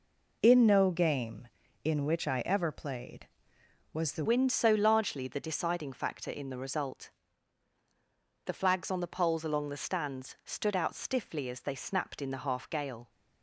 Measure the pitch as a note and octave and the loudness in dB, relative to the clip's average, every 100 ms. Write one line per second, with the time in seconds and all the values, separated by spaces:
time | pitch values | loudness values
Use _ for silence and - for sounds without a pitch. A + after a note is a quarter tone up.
0 | _ _ _ _ A#3 B3+ A3+ G3+ F#3+ E3 | _ _ _ _ 8 8 8 6 4 2
1 | E3 C#3 A2+ A2+ A#2 _ _ _ D#3+ D3+ | 2 2 -4 -8 -14 _ _ _ 0 0
2 | C#3+ E3 D3+ C3 - F#3+ E3+ - D3 B2+ | 0 0 0 -2 0 0 0 -4 -8 -6
3 | B2 - - _ _ _ _ _ _ D#3 | -8 -14 -18 _ _ _ _ _ _ -2
4 | D#3+ - D3+ B3 C4 - A3+ G#3+ G#3+ A3 | -2 0 0 2 2 2 4 4 4 4
5 | G#3+ C#3+ B2+ C#3+ D#3+ - E3+ F3 C#3+ C3 | 0 -6 -6 -6 -4 -2 -2 -2 -4 -4
6 | C3 - - - C#3 B2+ C3 D#3 C3+ - | -6 -4 -8 -8 -6 -6 -4 -4 -4 -8
7 | - _ _ _ _ _ _ _ _ _ | -18 _ _ _ _ _ _ _ _ _
8 | _ _ _ _ - - F#3+ F#3 - F#3 | _ _ _ _ -8 0 0 0 -2 -4
9 | F3 - E3+ E3 D#3 D3+ D3 C#3+ - F3+ | -4 0 2 2 0 -2 -2 -6 -4 -2
10 | D3 C3 B2+ - - - G#3+ F#3+ D#3+ - | -2 -6 -10 -16 -12 -4 -2 0 -2 -4
11 | - C4 - D3+ B2+ B2+ - C#3 - F#3+ | -2 -2 -2 -6 -6 -6 -6 -6 -2 -2
12 | - - C3+ C3+ C3 B2+ - D3+ C#3+ A#2 | -2 -6 -4 -2 -2 -2 -2 -4 -4 -8
13 | A#2+ _ _ _ | -14 _ _ _